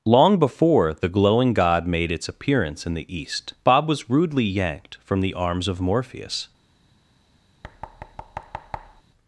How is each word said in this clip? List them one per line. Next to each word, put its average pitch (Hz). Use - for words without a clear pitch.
Long 151
before 131
the 90
glowing 104
god 85
made 85
its 82
appearance 90
in 85
the 78
east, -
Bob 139
was 151
rudely 139
yanked 92
from 98
the 95
arms 90
of 92
Morpheus. 101